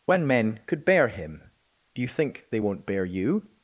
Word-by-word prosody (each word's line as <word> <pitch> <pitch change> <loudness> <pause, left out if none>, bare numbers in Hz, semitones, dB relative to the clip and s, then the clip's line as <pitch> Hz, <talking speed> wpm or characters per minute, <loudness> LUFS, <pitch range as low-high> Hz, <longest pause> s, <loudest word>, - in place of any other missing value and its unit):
When 180 -3 +4
men 110 -5 +2
could 155 +1 -4
bear 185 -3 +6
him, 95 -8 -12 0.4
do - - -7
you 125 - -1
think 145 +1 -3
they 110 - -1
won't 105 -2 -3
bear 100 -2 -1
you? 130 - -2
115 Hz, 200 wpm, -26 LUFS, 100-160 Hz, 0.4 s, bear